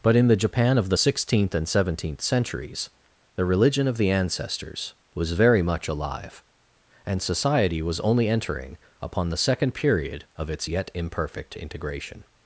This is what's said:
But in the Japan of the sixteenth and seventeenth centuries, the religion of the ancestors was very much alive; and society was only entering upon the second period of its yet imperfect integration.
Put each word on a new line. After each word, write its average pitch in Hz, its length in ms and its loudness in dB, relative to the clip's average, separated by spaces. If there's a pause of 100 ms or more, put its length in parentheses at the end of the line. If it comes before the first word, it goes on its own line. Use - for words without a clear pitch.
But 113 120 6
in 120 120 6
the 117 80 8
Japan 120 440 2
of 95 100 -2
the 92 80 4
sixteenth 104 580 2
and 80 140 0
seventeenth 87 540 0
centuries, - 680 -4 (460)
the 92 100 0
religion 127 420 4
of 120 100 -2
the 101 140 2
ancestors - 840 -4 (200)
was 85 200 -2
very 110 280 6
much 85 280 -2
alive; 73 520 -6 (640)
and 95 160 -2
society 92 600 0
was 82 180 -2
only 113 300 2
entering 71 480 -4 (240)
upon 87 280 -4
the 82 80 -2
second 131 360 0
period 78 500 -2 (140)
of 78 120 -6
its 78 200 -6
yet 90 260 -4
imperfect - 640 -6
integration. 73 680 -10 (220)